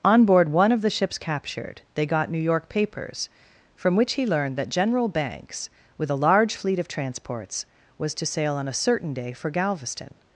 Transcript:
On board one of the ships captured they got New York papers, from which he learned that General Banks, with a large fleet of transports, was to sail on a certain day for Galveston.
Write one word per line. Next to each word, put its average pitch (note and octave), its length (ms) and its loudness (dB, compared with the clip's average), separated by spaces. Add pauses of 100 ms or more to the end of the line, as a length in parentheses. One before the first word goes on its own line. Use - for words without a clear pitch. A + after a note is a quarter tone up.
On A3+ 220 8
board F3+ 240 6
one F3+ 220 4
of A#3 100 2
the G#3+ 80 0
ships - 300 -2
captured - 640 -8 (120)
they D3+ 140 0
got D#3 240 0
New E3 80 -2
York D#3+ 300 0
papers, - 600 -4 (460)
from F3+ 200 0
which A#3+ 180 2
he C4+ 120 -2
learned C#3+ 320 -2
that C3 120 -4
General A3+ 380 0
Banks, C#3 640 -6 (280)
with D3+ 120 -4
a C#3+ 60 0
large F#3 400 4
fleet F#3+ 240 -2
of E3+ 80 -4
transports, B2+ 800 -8 (320)
was D3+ 160 -4
to - 100 -6
sail D3+ 300 -2
on C#3 120 -4
a C3+ 60 -6
certain F3 400 0
day B2 180 -6
for D3+ 200 -6
Galveston. F3 640 -4 (200)